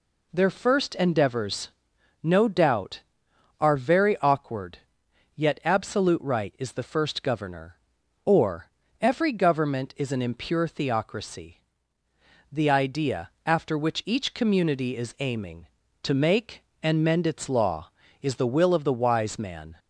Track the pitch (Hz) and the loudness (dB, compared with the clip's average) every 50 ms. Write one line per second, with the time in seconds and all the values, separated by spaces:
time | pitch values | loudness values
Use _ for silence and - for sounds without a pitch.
0 | _ _ _ _ _ _ - 165 190 190 - - - 247 262 285 - - - - | _ _ _ _ _ _ 0 2 2 2 0 0 0 2 2 2 0 -4 -4 0
1 | 180 180 160 156 143 127 117 120 104 101 98 - - - _ _ _ _ _ _ | 0 2 4 4 2 2 2 -2 -4 -4 -6 -8 -10 -14 _ _ _ _ _ _
2 | _ _ _ _ - 160 175 196 226 240 180 - 165 147 123 104 92 - - - | _ _ _ _ 0 2 4 4 4 2 2 2 4 4 2 0 -2 -8 -16 -18
3 | _ _ _ _ _ _ _ _ _ _ _ _ 151 151 147 135 123 127 170 185 | _ _ _ _ _ _ _ _ _ _ _ _ 2 2 2 2 2 2 4 4
4 | 202 208 208 - - 143 139 - _ - 117 104 92 90 - - _ _ _ _ | 4 2 0 2 2 2 2 2 _ -10 -10 -10 -10 -10 -16 -20 _ _ _ _
5 | _ _ _ _ _ _ _ - 151 151 143 - - 160 185 202 185 - - 214 | _ _ _ _ _ _ _ -2 0 0 0 0 0 0 0 0 0 -2 -2 0
6 | 190 180 170 - - 139 127 113 104 92 _ _ 135 120 - - 127 - - 156 | 2 2 2 0 0 -2 -2 -2 -2 -6 _ _ -10 -8 -6 -10 -10 -4 -4 -4
7 | 156 143 - - - 135 120 101 104 92 87 82 80 85 - _ _ _ _ _ | -4 -2 -6 -4 -4 -4 -4 -4 -6 -12 -12 -14 -16 -18 -20 _ _ _ _ _
8 | _ _ _ _ _ - 202 175 120 98 85 82 - _ _ _ _ _ _ _ | _ _ _ _ _ 4 4 6 4 2 0 -6 -12 _ _ _ _ _ _ _
9 | - 226 262 - 330 320 247 190 190 175 160 151 156 143 139 131 135 - - - | 0 0 2 2 -2 -2 0 2 2 2 4 2 0 -2 -2 -4 -6 -8 -6 -8
10 | 143 123 135 127 123 120 120 - - - 165 165 165 156 _ - 151 131 117 110 | -4 -4 -2 -2 -2 -2 -4 -6 -6 -4 -2 -2 -2 -4 _ -4 -2 0 0 -2
11 | 107 - - 107 - - - 98 82 82 85 _ _ _ _ _ _ _ _ _ | -2 -4 -10 -10 -10 -10 -14 -16 -16 -18 -20 _ _ _ _ _ _ _ _ _
12 | _ _ _ _ _ _ _ _ _ _ 139 151 156 147 139 135 139 135 127 151 | _ _ _ _ _ _ _ _ _ _ -4 0 2 4 4 2 2 0 -2 -2
13 | 156 135 104 85 85 - _ _ _ 156 165 160 - - 160 147 147 160 - - | -2 -2 -2 -4 -8 -12 _ _ _ 0 0 0 0 -4 -4 -2 -2 -2 -4 -4
14 | - 180 226 285 - - _ - 240 220 196 185 175 160 143 131 131 123 127 113 | -4 -4 -4 -4 -4 -6 _ -2 0 2 2 2 2 0 0 -2 -4 -6 -4 -6
15 | 120 110 - - 139 131 120 110 101 85 82 82 82 _ _ _ _ _ _ _ | -8 -8 -6 -6 -4 -4 -4 -4 -6 -10 -14 -18 -20 _ _ _ _ _ _ _
16 | - - 143 135 147 160 190 240 - - - - _ _ _ _ - 156 160 156 | -4 -2 0 2 4 4 2 2 0 -6 -20 -20 _ _ _ _ -2 0 0 2
17 | 156 160 160 175 170 165 151 - - - 131 120 107 95 82 78 - _ _ _ | 2 2 2 2 0 -2 -4 -4 -6 -2 0 2 2 2 0 -4 -10 _ _ _
18 | _ _ _ _ - 139 123 - 135 120 123 156 175 185 180 160 143 147 131 117 | _ _ _ _ -6 -6 -2 0 -2 0 2 2 4 4 2 2 0 0 0 0
19 | 120 120 120 117 110 107 - - 110 92 85 80 78 80 82 _ _ | 2 2 2 2 0 -2 -4 -8 -10 -10 -10 -12 -14 -16 -18 _ _